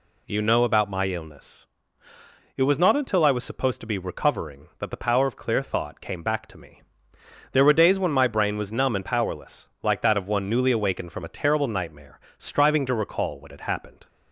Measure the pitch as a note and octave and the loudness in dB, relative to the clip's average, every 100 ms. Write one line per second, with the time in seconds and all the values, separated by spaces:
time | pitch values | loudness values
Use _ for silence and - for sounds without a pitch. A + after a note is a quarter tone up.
0 | _ _ - G#2 G#2+ A#2 A#2+ A2 G2+ F#2+ | _ _ -6 -2 2 2 4 2 0 -2
1 | F#2+ F2+ D#2+ C#2+ - - _ _ _ _ | -2 -2 -6 -14 -20 -20 _ _ _ _
2 | - - - _ _ - C3+ C#3 F#3 C4+ | -20 -20 -20 _ _ -2 0 4 4 2
3 | C#4 F#3 D3+ B2+ - - C3 - A2 G2+ | 0 2 2 2 -4 -2 -2 -2 -4 -4
4 | F#2 - D3 A#2 D#2+ C#2 D2 _ G2 - | -4 0 -2 0 -8 -10 -20 _ -8 -6
5 | - A#2+ C3+ - - A#2+ C3+ F#2+ D2+ - | 0 0 0 -4 -2 -2 -2 -4 -4 -10
6 | - F2+ E2+ A2 - E2 - - _ _ | -10 -6 -4 -4 -6 -20 -20 -20 _ _
7 | _ _ - - - C3 C#3 D3 E3+ F#3+ | _ _ -20 -20 0 4 6 6 6 4
8 | F#3 C#3 B2+ G#2+ G#2 G#2 G2+ A2+ C3+ G#2 | 2 2 2 2 0 0 -2 0 0 0
9 | F#2 A#2+ G#2+ D#2 C#2 - - _ G#2+ G#2 | -2 -2 0 -4 -10 -20 -20 _ -2 2
10 | A#2 G#2 F#2 G2+ G2 A#2+ B2+ A#2 G2+ F#2+ | 2 2 2 0 2 0 2 2 0 -2
11 | F2 F#2 E2 - D3 D3+ C3+ G2+ E2+ D2+ | -6 -8 -10 -4 0 0 0 -2 -6 -10
12 | C#2+ - - _ - - D3 D3+ C3+ A#2 | -20 -20 -20 _ -4 2 2 2 0 -2
13 | G2+ - F2+ C#2+ D2 D2 - F#2 - - | -2 -2 -2 -4 -14 -10 -6 -6 -6 -20
14 | - _ _ | -20 _ _